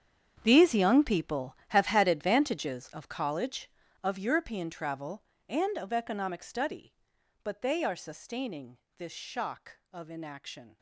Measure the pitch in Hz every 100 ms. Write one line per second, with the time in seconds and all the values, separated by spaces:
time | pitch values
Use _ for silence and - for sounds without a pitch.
0 | _ _ _ _ 220 269 349 214 185 262
1 | 294 185 - 147 131 - _ 208 - 214
2 | 185 156 180 247 294 175 147 123 - 107
3 | - - 143 156 262 - - _ _ _
4 | 190 190 202 320 320 214 165 - 151 139
5 | 143 202 _ _ - 247 392 415 190 233
6 | 233 208 190 175 - 233 285 143 - _
7 | _ _ _ _ 208 202 254 330 269 180
8 | - 151 - 240 262 151 123 123 _ _
9 | 170 - - 247 185 123 - - _ 180
10 | 160 165 156 143 - - 117 _